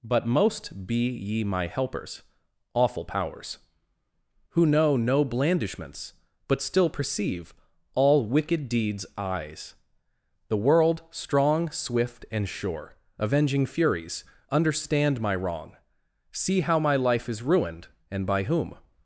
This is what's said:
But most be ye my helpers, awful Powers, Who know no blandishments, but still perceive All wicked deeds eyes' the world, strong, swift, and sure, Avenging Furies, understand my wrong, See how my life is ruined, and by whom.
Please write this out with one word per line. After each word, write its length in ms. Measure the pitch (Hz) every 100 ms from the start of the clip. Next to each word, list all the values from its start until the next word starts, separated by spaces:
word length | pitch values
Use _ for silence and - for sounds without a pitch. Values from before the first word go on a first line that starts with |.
But 220 | 113 120
most 600 | 107 131 214 - - 101 92
be 220 | 117 120
ye 340 | 123 101 110
my 240 | 104 92 87
helpers, 560 | - 131 - - - _ _ _ _ _
awful 320 | 120 123 -
Powers, 540 | - 101 82 - - - _ _ _ _ _ _ _ _ _
Who 160 | 165
know 320 | 160 147 156 135
no 260 | 117 139
blandishments, 880 | 139 123 147 180 107 - 71 - - _ _ _ -
but 140 | 135
still 280 | - 190 170
perceive 640 | - - - 196 87 85 - _ _ _
All 320 | 127 139 147
wicked 420 | 107 139 151 165 127
deeds 380 | 120 107 101 - -
eyes' 580 | 98 92 76 78 - - _ _ _ _ _ _ _
the 100 | 107
world, 460 | 117 165 160 165 -
strong, 580 | - - 143 143 156 170
swift, 540 | - - 117 120 - -
and 200 | 110 98
sure, 460 | - 98 78 78 - _ -
Avenging 480 | 104 143 147 139
Furies, 600 | 131 - 165 87 82 - - _ _
understand 720 | 147 160 147 - 147 147 131
my 120 | 110
wrong, 440 | 95 92 82 78 - _ _ _ _ _
See 260 | - - 190
how 160 | 147 160
my 200 | 156 139
life 320 | 127 120 -
is 120 | 107
ruined, 460 | 123 175 87 82 - _ _
and 160 | 98
by 180 | 95 98
whom. 340 | 98 165 90 - _ _